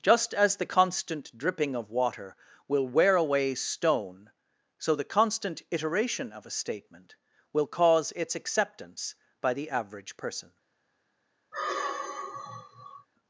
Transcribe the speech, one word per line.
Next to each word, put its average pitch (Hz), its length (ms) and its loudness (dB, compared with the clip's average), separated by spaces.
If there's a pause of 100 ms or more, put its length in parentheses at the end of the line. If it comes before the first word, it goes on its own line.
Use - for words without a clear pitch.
Just 226 320 4
as 202 220 4
the 180 100 -2
constant 175 720 0
dripping 143 380 -2
of 110 140 -4
water 113 480 -2 (320)
will 139 180 2
wear 170 300 4
away 139 360 2
stone, 107 800 -2 (460)
so - 180 0
the 139 80 -4
constant 208 580 0 (100)
iteration 160 600 -2
of 107 140 -14
a 110 60 -14
statement 92 680 -10 (340)
will 151 160 0
cause 165 460 4
its 165 200 -4
acceptance - 840 -4 (260)
by 127 120 2
the 143 160 -6
average 104 460 -6
person. - 360 -8 (2750)